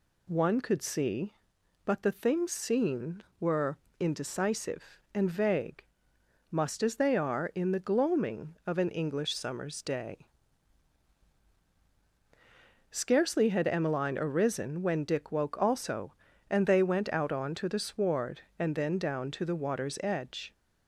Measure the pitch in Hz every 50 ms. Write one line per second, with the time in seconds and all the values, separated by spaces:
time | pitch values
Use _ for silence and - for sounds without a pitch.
0 | _ _ _ _ _ - 170 160 165 175 208 254 - - 214 143 - - - 160
1 | 143 120 95 120 175 208 _ _ _ _ _ _ _ _ _ _ _ - 202 -
2 | - 202 196 - - 233 285 339 349 349 - - - - 226 262 240 160 131 120
3 | 117 156 175 196 - _ _ _ 170 170 160 151 147 135 151 _ _ _ _ _
4 | 180 165 151 - 143 - - - 185 208 220 - - - - - - - - _
5 | _ _ - 208 196 185 170 190 214 214 190 147 113 - - - _ _ _ _
6 | _ _ _ _ _ _ _ _ _ _ - 160 156 143 - - 220 226 226 -
7 | 277 277 262 196 151 135 120 123 165 - _ 185 180 185 185 190 185 - 196 233
8 | 269 320 359 311 190 117 110 - 147 156 165 _ _ 185 175 175 180 175 - 165
9 | 160 151 139 143 151 - - - - 120 131 120 127 147 147 - - - 135 127
10 | 117 107 101 _ - _ _ _ _ _ _ _ _ _ _ _ _ _ _ _
11 | _ _ _ _ _ _ _ _ _ _ _ _ _ _ _ _ _ _ _ _
12 | _ _ _ _ _ _ _ _ - - - - - - _ _ _ _ - -
13 | - - 247 285 339 - - 294 220 226 190 190 165 165 - 170 160 156 151 143
14 | 139 139 135 - - 151 135 160 208 233 208 - 101 123 147 170 185 180 165 156
15 | 147 - 165 143 - - 156 151 147 147 - - 190 220 262 247 - - 123 110
16 | 98 - _ _ _ _ _ _ _ _ 196 202 196 190 190 190 190 180 180 190
17 | 214 - - 160 151 147 147 135 135 139 160 - - 175 208 208 - - - -
18 | 202 185 156 135 120 127 143 - - _ _ - 170 160 151 156 147 151 170 190
19 | 180 151 139 131 127 139 143 - 175 160 175 160 143 139 139 123 131 143 143 -
20 | - 202 196 147 123 - - - - - _ _ _ _ _ _ _